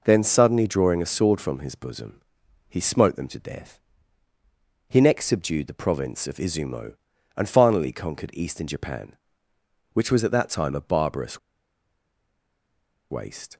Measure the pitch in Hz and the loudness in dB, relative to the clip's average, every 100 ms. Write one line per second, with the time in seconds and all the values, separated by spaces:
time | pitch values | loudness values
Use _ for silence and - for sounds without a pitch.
0 | - 107 104 - 120 117 110 98 92 87 | 6 4 4 4 6 4 0 2 2 2
1 | 85 - 107 101 - 67 69 - 64 58 | -2 2 2 2 -2 -6 -10 -10 -12 -12
2 | 55 - _ _ _ _ _ 90 - - | -14 -16 _ _ _ _ _ -6 -2 4
3 | 101 - 67 71 - - - - _ _ | 2 2 -10 -12 -14 -16 -18 -20 _ _
4 | _ _ _ _ _ _ _ _ _ 131 | _ _ _ _ _ _ _ _ _ 6
5 | 143 - - 104 - 78 71 - 98 76 | 6 4 -2 -2 -2 -6 -6 -6 -4 -2
6 | 65 60 - 69 90 78 69 60 55 - | -4 -8 -10 -6 -6 -4 -6 -8 -12 -18
7 | _ _ _ - 101 127 120 104 69 - | _ _ _ -8 2 6 6 4 -2 -6
8 | 85 73 - - 85 - 76 73 - 62 | -10 -8 -12 -8 -8 -6 -8 -8 -8 -10
9 | 52 _ _ _ _ _ _ _ _ 113 | -12 _ _ _ _ _ _ _ _ -4
10 | - 127 107 123 - - 76 71 - 82 | 0 0 2 -2 -2 -4 -4 -4 -2 0
11 | 76 67 62 - _ _ _ _ _ _ | 0 -4 -10 -12 _ _ _ _ _ _
12 | _ _ _ _ _ _ _ _ _ _ | _ _ _ _ _ _ _ _ _ _
13 | _ 62 50 - - | _ -10 -10 -16 -18